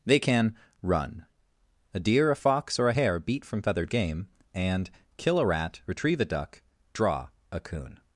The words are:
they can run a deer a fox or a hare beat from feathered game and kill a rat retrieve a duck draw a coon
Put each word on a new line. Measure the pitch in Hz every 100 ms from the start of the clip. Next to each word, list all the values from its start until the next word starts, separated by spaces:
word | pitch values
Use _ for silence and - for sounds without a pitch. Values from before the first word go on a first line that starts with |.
they | - 143
can | 143 120 113 110 - _
run | 92 85 67 82 - _ _ _ _ _ _
a | 98
deer | 87 123 156
a |
fox | 139 139 135 - -
or | 120
a |
hare | 123 127 87
beat | 82 135
from | - 107
feathered | 101 90 82
game | 120 87 78 98 _ _
and | 92 92 92 92 - _ -
kill | - 175
a |
rat | 113 80 82 - -
retrieve | 92 147 165
a |
duck | 95 78 73 - _ _ _
draw | - 107 69 64 _ _
a | 85
coon | - 80 67 76 _